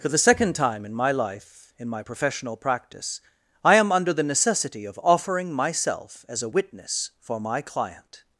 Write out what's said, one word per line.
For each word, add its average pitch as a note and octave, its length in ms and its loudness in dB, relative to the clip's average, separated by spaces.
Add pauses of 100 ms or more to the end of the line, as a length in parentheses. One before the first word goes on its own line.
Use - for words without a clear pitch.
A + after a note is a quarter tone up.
For D3+ 80 -2
the D3+ 200 4
second E3+ 240 4
time A2+ 300 0
in G#2+ 120 -10
my B2+ 160 2
life, G#2+ 640 -6
in A#2+ 100 -10
my A2+ 140 -6
professional A#2+ 560 -4
practice, - 640 -6 (460)
I F3+ 100 10
am G#3 160 6
under F3+ 220 2
the D#3 100 0
necessity C#3+ 640 0
of G2+ 180 -12
offering F3+ 480 4
myself C#3+ 800 -4
as A#2+ 140 -6
a A2+ 60 -6
witness C3+ 640 -4 (100)
for A2+ 180 -6
my A2+ 220 -2
client. - 640 -8 (140)